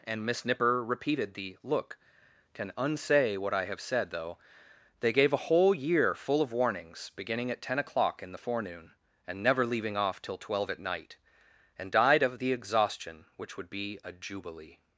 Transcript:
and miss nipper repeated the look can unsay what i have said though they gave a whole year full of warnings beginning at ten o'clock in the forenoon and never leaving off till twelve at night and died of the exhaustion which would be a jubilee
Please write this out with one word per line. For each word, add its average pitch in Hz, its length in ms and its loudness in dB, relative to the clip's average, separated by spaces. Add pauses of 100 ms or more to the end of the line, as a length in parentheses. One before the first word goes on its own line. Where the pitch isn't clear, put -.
and 110 200 -4
miss 120 200 -2
nipper 120 380 2
repeated 120 520 -2
the 95 260 -12
look - 380 -2 (560)
can 101 200 -6
unsay 139 640 2
what 98 160 -2
i 95 120 0
have 98 140 -6
said 113 300 -2
though 85 300 -8 (640)
they 117 120 2
gave 139 220 6
a - 140 -4
whole 185 260 6
year 139 400 2
full 143 260 0
of 123 140 0
warnings 98 600 -2
beginning 113 360 -4
at - 100 -4
ten 131 180 -2
o'clock 117 440 0
in 92 100 -10
the 92 60 -12
forenoon 92 560 -6 (340)
and 95 160 -6
never 123 240 4
leaving 110 300 -2
off 101 260 -2
till 95 160 -6
twelve 101 320 -2
at 82 80 -4
night 87 380 -6 (600)
and 95 140 -8
died 131 320 6
of 123 160 0
the 127 140 0
exhaustion 104 720 -2 (100)
which - 220 -10
would 92 120 -10
be 101 360 -8
a 90 80 -10
jubilee 87 680 -10 (180)